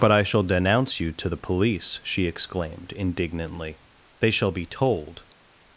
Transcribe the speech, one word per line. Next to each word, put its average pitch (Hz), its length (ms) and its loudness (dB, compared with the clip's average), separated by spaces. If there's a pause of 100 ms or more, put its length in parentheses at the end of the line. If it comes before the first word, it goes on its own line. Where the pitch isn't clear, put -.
"But 107 100 6
I 104 120 6
shall 104 180 2
denounce 98 580 2
you 82 120 -2
to - 180 -6
the 85 80 -2
police," 95 680 -2
she - 200 -2
exclaimed, 87 680 -6
indignantly. 85 880 -4 (420)
"They 113 100 6
shall 101 220 2
be 87 120 -4
told!" 82 600 -2 (520)